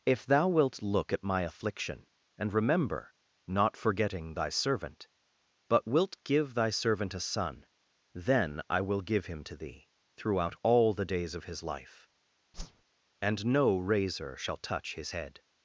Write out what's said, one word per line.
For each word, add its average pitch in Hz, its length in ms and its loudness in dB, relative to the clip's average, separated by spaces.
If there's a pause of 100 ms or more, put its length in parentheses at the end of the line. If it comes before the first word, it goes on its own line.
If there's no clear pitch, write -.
If 127 200 2
thou 143 220 4
wilt 160 340 2
look 101 320 2
at - 100 -4
my 95 200 0
affliction, 80 640 -6 (300)
And 101 160 -2
remember, 110 600 0 (320)
not 98 320 2
forgetting 98 560 -2
thy 78 160 -2
servant, 98 580 -4 (640)
But 117 160 4
wilt 160 380 2
give 139 320 0
thy 113 160 2
servant 101 420 0
a 92 60 -6
son, 80 480 -4 (460)
Then 90 560 0
I 90 120 2
will 98 200 0
give 95 260 0
him 78 160 -8
to - 120 -10
thee, - 340 -14 (280)
Throughout 90 460 0
all 117 300 6
the 95 120 -2
days 87 300 -4
of 82 100 -8
his 85 160 -10
life; 71 480 -10 (1120)
And 101 240 0
no 123 320 4
razor 92 580 0
shall - 220 -6
touch - 380 -6
his 78 160 -10
head." 78 320 -10 (240)